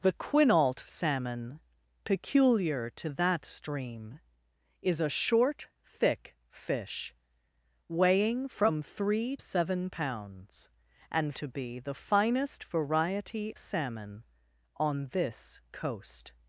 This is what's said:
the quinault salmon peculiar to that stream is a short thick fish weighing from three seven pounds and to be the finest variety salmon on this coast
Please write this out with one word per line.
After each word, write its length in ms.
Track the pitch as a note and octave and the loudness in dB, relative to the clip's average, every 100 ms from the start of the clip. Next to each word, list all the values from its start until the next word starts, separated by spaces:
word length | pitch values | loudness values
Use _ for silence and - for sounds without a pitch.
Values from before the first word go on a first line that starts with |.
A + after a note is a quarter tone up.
the 100 | F#3+ | 2
quinault 680 | - - D4 C#4+ F3 C#3 C3 - | 0 2 6 8 8 6 2 -8
salmon 720 | - D#3+ C#3 B2 A#2+ A#2 D3 _ _ _ _ | -2 0 0 -2 -4 -6 -10 _ _ _ _
peculiar 840 | - G3 - C#4 C4 A3+ E3+ C3+ A#2 | -2 -2 2 4 6 4 2 -2 -4
to 160 | - D#3 | -4 -6
that 340 | C#3 F3+ E3+ | 0 0 0
stream 760 | - - - C#3+ B2+ A2+ A2 C#3 _ _ _ _ _ _ | -4 -10 -6 -4 -6 -8 -12 -14 _ _ _ _ _ _
is 180 | F#3+ D#3 | -2 0
a 100 | D#3 | 0
short 580 | - - A3+ C4 - - _ | 0 2 4 4 0 -14 _
thick 500 | _ - G3 A2+ - _ _ | _ 0 0 0 -8 _ _
fish 640 | - - C3+ F#2+ - - _ _ _ _ _ _ _ _ | -16 -4 -4 -2 -8 -10 _ _ _ _ _ _ _ _
weighing 600 | E3 F3+ F#3+ G#3+ A#3+ C4 | 2 4 6 2 0 -6
from 340 | - G#3 D#3 | 2 2 2
three 560 | - - G3+ G#3+ A#3+ C#4 | -6 -2 0 0 -2 -6
seven 500 | - F3+ E3+ F3+ F3+ | -2 0 0 -2 -4
pounds 800 | - C#3+ A#2 G2+ F#2+ F#2 - - _ _ _ _ | -4 -4 -4 -8 -14 -14 -16 -16 _ _ _ _
and 240 | D#3+ D3+ | -2 -2
to 160 | - C#3+ | -4 -6
be 300 | C#3 B2 B2 | -6 -6 -8
the 140 | C3+ | -8
finest 680 | C#3 - G3+ A3 B3+ C#4 - | -10 2 4 4 0 -2 -6
variety 920 | - E3 C#3+ D#3 E3+ G3+ - A3 G#3+ - | -4 -2 2 2 2 -2 -4 -6 -6 -8
salmon 680 | - F#3 C3+ A2+ G#2 G#2 - _ _ _ _ - | -4 -2 -2 -4 -8 -12 -16 _ _ _ _ -2
on 300 | D#3 C#3+ C3+ | 0 0 -2
this 520 | F#3+ C3+ - - - _ | 0 -2 -4 -12 -14 _
coast 600 | - D3 G#2+ - - - _ | -6 -6 -6 -10 -12 -14 _